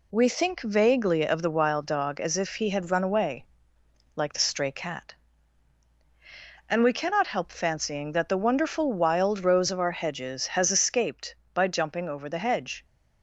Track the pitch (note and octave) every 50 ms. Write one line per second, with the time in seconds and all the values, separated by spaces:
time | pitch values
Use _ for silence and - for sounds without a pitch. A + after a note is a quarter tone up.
0 | _ _ - A3 B3 B3 - - E4 F#4 F#4 - - A3 G3+ G#3 G#3+ A#3 C4+ C4
1 | G#3+ F#3 E3+ D#3+ D3+ - E3 D#3+ E3+ E3+ D#3 D#3+ D#3 D3+ D3+ D3+ D3 D3 D#3 C#3+
2 | C#3 C#3+ D3 - - E3 D3+ F#3 G3 - - - A3 G#3 F#3 G3+ F3+ E3 F#3 F#3
3 | F#3+ F#3+ G3+ A3 G3 D3+ B2+ - - _ _ _ _ _ _ _ _ _ _ _
4 | _ _ _ - D3+ D3 - - - - - - C#3+ C#3 - - - E3+ E3 -
5 | - - - _ _ _ _ _ _ _ _ _ _ _ _ _ _ _ _ _
6 | _ _ _ _ - - - - - - - - _ _ G3 A3+ A#3 B3 A#3+ -
7 | - F4 G4+ G#4 F#4 - - G3 E3+ - - - - E3 D#3+ D3+ - - D3 C#3+
8 | C#3+ D3+ D3+ E3+ E3 - G3 F#3+ G3 A#3 B3+ C4+ D#4+ D4 - - D#4 C#4+ A3 F3
9 | E3+ D#3+ E3 F3+ F#3+ G3+ G#3+ G3 F3+ F3+ F3+ F#3 F#3 E3+ G3 F3+ F3+ F3 E3+ -
10 | F3 D#3 C#3+ C3 B2+ C3 C3 C3 - - - - F#3 - G3 - - - - D3+
11 | G#3+ D#3 - _ - - - _ _ _ _ F3 F#3 F#3+ F3 - D#3+ D#3 - F3
12 | F3+ E3 C#3+ C#3+ C#3+ D3 D#3 E3 F#3+ A#3+ A#3+ E3+ B2+ - - - _ _ _ _
13 | _ _ _ _